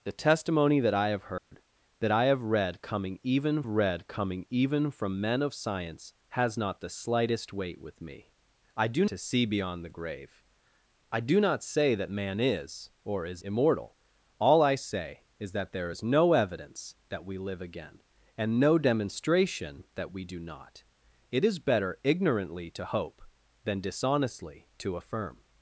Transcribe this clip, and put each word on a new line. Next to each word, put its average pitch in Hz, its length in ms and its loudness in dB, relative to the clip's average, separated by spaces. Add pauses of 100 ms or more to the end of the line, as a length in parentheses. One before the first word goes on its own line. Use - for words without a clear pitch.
The 101 80 -6
testimony 151 680 4
that 110 160 4
I 104 140 2
have 104 140 -2
heard - 360 -10 (400)
that 110 120 2
I 113 140 6
have 135 160 4
read 104 400 0
coming 95 400 -4
even 143 440 2
read 101 420 2
coming 92 420 -4
even 139 420 2
from 98 320 -4
men 117 220 0
of 143 100 -2
science 90 640 -8 (140)
has 120 280 0
not 101 240 -2
the 87 80 -8
slightest 117 640 -2
weight 92 260 -6
with - 220 -16
me. 76 300 -14 (440)
I 110 120 0
do 131 200 2
to - 120 -4
see 123 260 2
beyond 95 400 -2
the 82 120 -14
grave. 76 460 -10 (680)
I 113 80 0
do 139 200 4
not 180 220 2
say 147 320 2
that 95 160 -2
man 98 300 -4
is, 104 500 -2 (140)
or 98 200 -4
is 87 200 -10
immortal. 101 540 0 (420)
All 147 240 6
I 139 140 4
say 82 460 -8 (180)
is 101 100 -8
that 95 220 -4
there 87 180 -4
is 85 140 -8
no 156 300 4
evidence 90 600 -2 (160)
that 87 160 -8
we 95 140 -8
live 95 240 -6
again, 85 340 -14 (400)
and 113 220 2
no 151 180 6
demonstration 117 1080 0 (100)
that 85 180 -8
we 95 120 -8
do 90 140 -10
not. - 440 -14 (480)
It 127 120 2
is 208 140 2
better 101 460 0
ignorantly 104 680 0
to 92 140 -8
hope - 380 -4 (420)
than 101 160 0
dishonestly 98 960 -2
to 95 180 -4
affirm. 87 480 -8 (200)